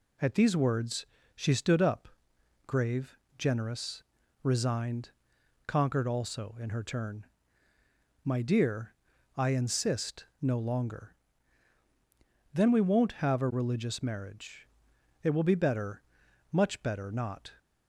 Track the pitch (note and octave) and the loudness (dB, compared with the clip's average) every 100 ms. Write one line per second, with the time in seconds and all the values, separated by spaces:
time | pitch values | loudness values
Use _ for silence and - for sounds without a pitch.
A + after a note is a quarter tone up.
0 | _ _ C#3 - A3+ F3 C3 A2+ A#2 - | _ _ 0 4 4 4 2 2 -4 -8
1 | - _ _ - - C3 - E3 F3 A2+ | -12 _ _ -4 0 2 4 4 4 0
2 | - _ _ _ _ _ - C3+ A#2 B2 | -12 _ _ _ _ _ -4 -2 0 -2
3 | C3 _ _ - C#3+ A#2+ A2+ A#2+ - - | -6 _ _ -4 0 0 -2 -6 -10 -12
4 | _ _ _ _ C3+ B2 B2 A#2 A#2+ A#2+ | _ _ _ _ 0 2 0 -2 -2 -6
5 | - _ _ _ _ _ - D3+ C#3 C#3 | -8 _ _ _ _ _ -2 0 2 0
6 | B2 A#2+ A#2 - G2+ A#2 A2+ A#2 G#2 B2 | -2 -2 -4 -8 -10 -10 -6 -6 -6 -6
7 | A2 G#2 - _ _ _ _ _ _ _ | -6 -10 -16 _ _ _ _ _ _ _
8 | _ _ C#3 B2+ A#2+ A3 C3+ G#2+ A2+ _ | _ _ -2 -2 2 2 2 -2 -12 _
9 | _ _ _ - C3 C3 B2 - A3+ B2+ | _ _ _ -2 0 2 0 -2 -2 -2
10 | - - - _ C3+ A#2+ A2+ B2 A#2+ G#2 | -6 -12 -20 _ -2 0 0 -2 -4 -8
11 | - _ _ _ _ _ _ _ _ _ | -14 _ _ _ _ _ _ _ _ _
12 | _ _ _ _ _ D3 A3+ A#3+ F#3 G#3+ | _ _ _ _ _ 2 4 6 4 4
13 | A#3 - D3 C3 C3 B2 A#2+ A#2+ A#2 - | 2 0 0 2 0 0 0 -2 -4 -4
14 | B2+ G#2 G2 G2+ - - - _ _ _ | -6 -6 -10 -14 -18 -20 -20 _ _ _
15 | _ _ D#3+ D3+ E3 F#3+ E3 A2 G2+ A#2+ | _ _ 0 2 2 2 2 0 -4 -10
16 | _ _ _ _ _ E3 G3+ - B2 G2+ | _ _ _ _ _ 0 0 0 -6 -6
17 | G2 A2 A2+ F#2+ - - _ _ | -6 -6 -6 -8 -16 -20 _ _